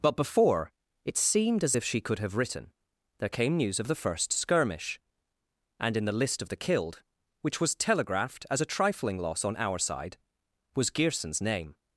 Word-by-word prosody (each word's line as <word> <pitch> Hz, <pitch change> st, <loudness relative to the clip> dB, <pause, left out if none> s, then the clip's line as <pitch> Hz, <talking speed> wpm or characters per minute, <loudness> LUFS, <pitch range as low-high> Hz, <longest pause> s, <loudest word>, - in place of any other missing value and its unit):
But 150 Hz, -1 st, +4 dB
before 190 Hz, +10 st, +3 dB, 0.3 s
it -, -, -4 dB
seemed 220 Hz, 0 st, +4 dB
as 140 Hz, -5 st, +4 dB
if 120 Hz, -, +2 dB
she 115 Hz, -, 0 dB
could 110 Hz, 0 st, -2 dB
have 105 Hz, -2 st, -5 dB
written, 125 Hz, -1 st, -3 dB, 0.5 s
there -, -, -3 dB
came 125 Hz, +8 st, +2 dB
news 100 Hz, -, +1 dB
of -, -, -3 dB
the 160 Hz, -1 st, -2 dB
first 85 Hz, -3 st, -1 dB
skirmish, -, -, +1 dB, 0.8 s
and 115 Hz, 0 st, 0 dB
in 110 Hz, -1 st, 0 dB
the 105 Hz, +1 st, -1 dB
list 135 Hz, 0 st, +1 dB
of -, -, -9 dB
the -, -, -5 dB
killed -, -, -2 dB, 0.4 s
which 150 Hz, -, -2 dB
was 165 Hz, -1 st, +2 dB
telegraphed 130 Hz, -, 0 dB
as 135 Hz, -, +1 dB
a 155 Hz, -, +1 dB
trifling 195 Hz, -, 0 dB
loss 85 Hz, +2 st, -2 dB
on 100 Hz, +2 st, -2 dB
our 95 Hz, -2 st, -1 dB
side, -, -, -3 dB, 0.6 s
was 130 Hz, -2 st, +2 dB
Gearson's 150 Hz, -, 0 dB
name. 100 Hz, -8 st, -3 dB
120 Hz, 185 wpm, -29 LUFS, 100-155 Hz, 0.8 s, But